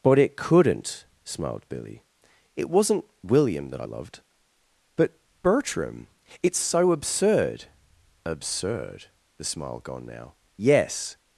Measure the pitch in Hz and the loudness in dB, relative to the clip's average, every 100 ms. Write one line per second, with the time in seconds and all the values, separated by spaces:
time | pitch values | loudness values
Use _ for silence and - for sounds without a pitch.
0 | 139 135 - - - 170 143 60 - - | 6 6 4 0 4 6 6 2 -6 -12
1 | - _ - - 73 53 _ 65 53 55 | -18 _ -14 -6 -6 -6 _ -12 -12 -18
2 | _ _ _ _ _ - - 180 214 208 | _ _ _ _ _ -8 0 2 2 0
3 | - _ 92 135 135 73 69 64 58 57 | -2 _ 2 4 4 0 -6 -10 -10 -10
4 | 80 - _ _ _ _ _ _ _ - | -14 -18 _ _ _ _ _ _ _ 0
5 | 160 _ _ _ 180 240 - - 65 58 | 0 _ _ _ 2 2 0 -6 -6 -8
6 | - _ _ - 180 - - 170 180 165 | -16 _ _ -2 -2 0 0 2 4 2
7 | - - 196 180 73 57 - _ _ _ | -2 0 2 2 0 -4 -14 _ _ _
8 | _ _ - 76 - - 92 110 50 50 | _ _ -8 -8 -6 -6 -4 -6 -8 -14
9 | - _ _ _ 78 85 69 60 - 64 | -20 _ _ _ -10 -8 -8 -10 -10 -12
10 | 58 58 62 _ _ - 113 143 78 - | -12 -16 -18 _ _ -2 4 4 2 -6
11 | - - _ | -10 -14 _